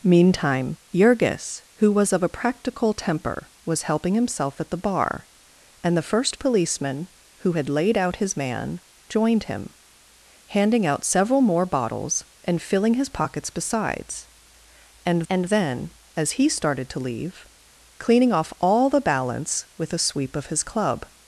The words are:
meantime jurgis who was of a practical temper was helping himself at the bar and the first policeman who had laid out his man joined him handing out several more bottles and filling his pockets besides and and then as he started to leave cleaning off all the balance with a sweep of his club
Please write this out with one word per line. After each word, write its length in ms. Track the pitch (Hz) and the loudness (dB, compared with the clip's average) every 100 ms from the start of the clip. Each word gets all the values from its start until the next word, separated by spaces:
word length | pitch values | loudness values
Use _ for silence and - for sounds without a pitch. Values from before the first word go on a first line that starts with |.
meantime 720 | 196 175 180 180 151 131 127 160 - | 8 8 8 4 0 -2 -4 -8 -4
jurgis 720 | 180 214 240 131 - - - - | 4 6 6 2 -2 -10 -14 -18
who 160 | - 214 | 0 2
was 200 | 208 202 | 4 2
of 120 | 185 | 2
a 60 | 175 | 0
practical 640 | - 240 - - - 226 | -2 -4 -4 -8 -2 -2
temper 580 | 208 - 156 - - - - | 0 -4 -4 -4 -8 -12 -12
was 180 | - 160 | -4 -4
helping 320 | - 151 180 | -2 -2 0
himself 440 | 214 240 - 139 - | 0 0 -2 -4 -4
at 120 | 165 | -6
the 60 | 175 | -4
bar 500 | 208 175 104 - - - - - - - | -2 -2 -2 -4 -12 -20 -20 -20 -20 -6
and 120 | 175 | 0
the 140 | 170 - | 0 2
first 300 | 214 269 - | 0 0 -2
policeman 680 | 269 220 165 - 139 135 185 - - - | 0 2 0 -2 -6 -6 -10 -16 -20 -4
who 140 | 190 | -2
had 180 | 165 135 | 0 -2
laid 300 | 143 185 226 | 0 2 2
out 160 | 180 | 0
his 200 | 180 196 | -2 -4
man 460 | - 135 110 123 175 - - - | -4 -4 -6 -6 -10 -14 -20 -4
joined 340 | 214 226 226 | 0 2 0
him 320 | - 101 - - - _ _ - - - - | -2 -10 -10 -16 -20 _ _ -20 -20 -20 -4
handing 400 | 202 208 233 175 | 0 2 2 0
out 180 | 143 | -2
several 360 | - 185 208 269 | 0 0 2 4
more 260 | 240 170 185 | 4 2 0
bottles 580 | 143 117 110 101 - - - | -2 -2 -4 -4 -6 -8 -10
and 200 | - 170 | -4 -4
filling 320 | - 190 220 | 0 0 2
his 140 | 240 277 | 0 -2
pockets 420 | - 160 147 - | -4 -4 -6 -8
besides 760 | - - 226 190 - - - - - - - - - - - | -8 -4 -2 -2 -4 -8 -16 -16 -20 -20 -20 -20 -20 -20 -6
and 160 | - 175 165 | 0 0 0
and 160 | 185 | -2
then 460 | 180 214 160 123 160 - - | 2 0 0 -4 -8 -14 -10
as 160 | - 156 | -4 -4
he 160 | - 285 | 0 0
started 400 | - 156 135 127 | 2 -2 -2 -6
to 140 | 147 | -6
leave 440 | 127 117 147 - - - - - - - | -6 -6 -8 -12 -20 -20 -20 -20 -20 -8
cleaning 340 | - 240 254 | 2 4 6
off 220 | 180 - - | 2 -2 0
all 280 | 180 220 269 | 2 4 4
the 120 | 285 | 2
balance 680 | 190 135 127 120 160 - - - | 2 0 0 -4 -4 -6 -8 -8
with 140 | 160 | -4
a 80 | 165 | -2
sweep 380 | - 147 131 147 | -2 -4 -4 -6
of 100 | - | -4
his 160 | 156 | -6
club 420 | - 220 175 120 - - | -4 -2 -2 -2 -8 -20